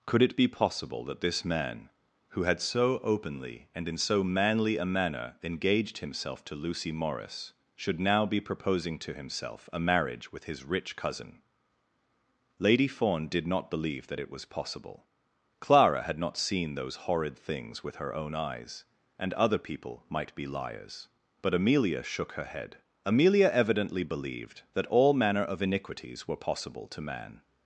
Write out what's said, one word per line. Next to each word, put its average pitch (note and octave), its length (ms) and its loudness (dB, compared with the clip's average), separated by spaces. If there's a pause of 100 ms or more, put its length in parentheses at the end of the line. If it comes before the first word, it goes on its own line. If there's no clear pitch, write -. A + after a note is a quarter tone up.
Could A#2 180 6
it C3 120 4
be B2+ 120 6
possible D2+ 580 -2
that C#2 160 -6
this - 240 -2
man, C2+ 440 -2 (400)
who F#2+ 140 -2
had E2+ 160 4
so B2 400 0
openly C2+ 760 -4
and E2+ 120 -4
in E2 100 -4
so G2+ 260 2
manly G#2+ 540 2
a E2 80 -2
manner E2 580 -2
engaged F#2+ 560 0
himself C#2 460 -8
to D#2 100 -10
Lucy E2 360 -4
Morris, D#2 640 -6 (220)
should F2 240 -4
now G2+ 260 4
be G#2 140 0
proposing F2 600 -2
to - 140 -8
himself B1+ 580 -10
a F2 80 -4
marriage E2+ 520 2
with - 140 -12
his C#2 180 -8
rich E2 320 -4
cousin? B1+ 460 -8 (1160)
Lady A#2+ 280 6
Fawn F2 400 0
did D#2+ 200 -2
not F2+ 240 -2
believe D#2 360 -4
that C#2+ 120 -6
it C#2+ 120 -8
was C#2 140 -12
possible. - 600 -10 (540)
Clara F#2+ 440 6
had D#2+ 160 -4
not E2 180 -4
seen E2+ 380 -2
those C2+ 320 -8
horrid D#2+ 300 -2
things A#1 460 -8
with D2 140 -8
her C#2 160 -6
own D2+ 200 -6
eyes, C2 500 -8 (360)
and F#2+ 140 -4
other G#2 260 2
people - 500 -10
might D2 260 -4
be C#2+ 120 -6
liars. A#1 640 -10 (320)
But F#2 120 2
Amelia F#2 500 4
shook - 300 -6
her D2 120 -6
head. C2 320 -12 (280)
Amelia F3+ 460 6
evidently G2+ 520 2
believed C2+ 600 -6 (100)
that F#2+ 140 0
all C3+ 260 6
manner G#2 300 4
of F#2+ 180 -4
iniquities F#2+ 680 -4
were D2+ 100 -2
possible B1+ 500 -6
to - 140 -12
man. A#1 400 -10 (240)